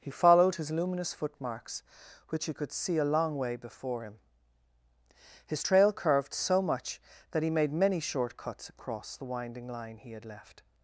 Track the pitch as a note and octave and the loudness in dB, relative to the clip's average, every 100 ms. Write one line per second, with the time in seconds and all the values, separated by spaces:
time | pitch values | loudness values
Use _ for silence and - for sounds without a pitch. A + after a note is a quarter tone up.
0 | - - F3 F3 F#3 F3+ D3 D#3+ F3+ F3+ | -12 4 8 8 6 2 -4 -2 -2 -4
1 | F3 - D3 _ B2+ A2+ - - _ - | -6 -6 -8 _ -8 -8 -10 -14 _ -20
2 | - - _ D#3+ - D3 D3 - - D#3+ | -20 -20 _ -6 -4 -6 -6 -6 -2 0
3 | D3 D#3 E3 D3 B2 A#2+ A#2+ - C3 A#2+ | 2 2 0 -2 -4 -4 -10 -10 -6 -6
4 | A2 G#2+ _ _ _ _ _ _ _ _ | -6 -14 _ _ _ _ _ _ _ _
5 | _ _ - - - D3+ - F#3+ G#3 G3 | _ _ -20 -20 -8 -6 4 6 6 4
6 | E3+ C#3 C3+ - - F#3 F#3 C3 - - | 2 2 2 -6 2 2 2 -2 -4 -14
7 | _ - _ D#3+ D#3+ D#3+ D3+ D#3 G3 F3+ | _ -20 _ -2 0 2 2 4 2 2
8 | - C#3+ A#2+ - - - - - - A2 | -2 -2 -2 -4 -10 -10 -14 -12 -6 -6
9 | - - C3 B2 A#2+ A#2+ B2 A#2+ A2+ A2 | -8 -12 -8 -6 -6 -10 -10 -10 -10 -12
10 | A#2+ A2 A2 G#2 - - _ _ | -12 -12 -12 -14 -18 -20 _ _